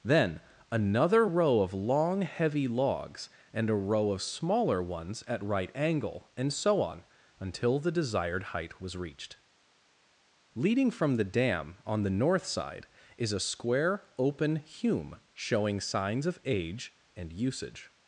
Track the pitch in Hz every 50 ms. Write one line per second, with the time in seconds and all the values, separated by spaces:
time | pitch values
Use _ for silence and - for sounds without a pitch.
0 | - 104 143 165 120 90 76 - - - - - - _ 117 110 104 98 101 117
1 | 147 180 214 226 233 202 165 175 170 147 123 110 98 90 98 95 98 113 131 147
2 | 156 170 185 202 190 147 - - 165 160 147 147 139 123 117 120 135 127 92 71
3 | 71 71 - - - - - - - _ - 110 113 107 110 101 98 98 110 107
4 | 107 104 98 95 - - - - 160 170 202 240 233 160 107 90 90 87 90 82
5 | 82 87 110 - - - 120 98 101 101 104 98 92 90 - 135 147 165 165 147
6 | 113 85 78 - - _ _ - 127 147 147 - - 208 208 180 104 80 80 87
7 | - _ _ _ _ _ _ _ 98 95 - - - 120 127 147 147 175 160 175
8 | 156 123 104 95 87 87 87 95 95 - - 87 82 82 - - 92 92 - 90
9 | 90 80 69 - - - - _ _ _ _ _ _ _ _ _ _ _ _ _
10 | _ _ _ _ _ _ _ _ _ _ _ 110 135 202 240 269 269 233 - -
11 | 170 147 127 113 104 95 - 120 127 127 92 82 73 76 87 - - 104 107 107
12 | 101 98 95 98 123 165 190 180 - - - 95 69 69 82 - - _ _ -
13 | - - - - 117 107 104 92 - - - - - 117 123 135 156 175 196 196
14 | - _ _ - 127 139 143 - 156 147 156 156 151 - - - - 233 185 101
15 | 76 69 82 - _ _ _ - - - 123 104 107 107 101 98 - - - 104
16 | 95 98 107 127 143 175 175 - _ 135 127 98 85 80 92 123 - - _ _
17 | _ _ _ - 90 80 82 92 120 131 127 - - 62 58 - - - _ _
18 | _